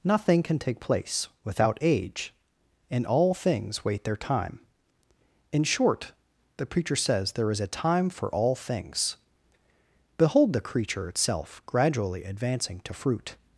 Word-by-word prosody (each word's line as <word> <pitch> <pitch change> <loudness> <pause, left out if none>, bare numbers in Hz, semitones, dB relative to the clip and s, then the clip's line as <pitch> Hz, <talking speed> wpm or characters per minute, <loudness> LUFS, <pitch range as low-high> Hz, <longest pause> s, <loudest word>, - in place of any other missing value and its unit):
Nothing 190 -3 +4
can 160 -2 0
take 125 -3 -4
place - - -1 0.2
without 110 0 +2
age, 160 -3 0 0.6
and 125 -1 -1
all 170 - +4
things 165 - -1
wait 105 0 -3
their 110 -1 -2
time. - - -3 0.9
In 150 0 +3
short, 240 - +2 0.4
the - - -4
Preacher 165 -5 -1
says 95 -6 +1
'There 110 -1 0
is 105 0 -2
a 100 - -2
time 175 - +1
for 180 - -5
all 120 +5 +2
things.' - - -2 1.0
Behold 280 - +6
the - - 0
creature 105 -6 -3
itself 90 - -1
gradually 110 - +1
advancing 100 -1 -3
to - - -10
fruit. - - -3
125 Hz, 140 wpm, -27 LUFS, 105-170 Hz, 1.0 s, Behold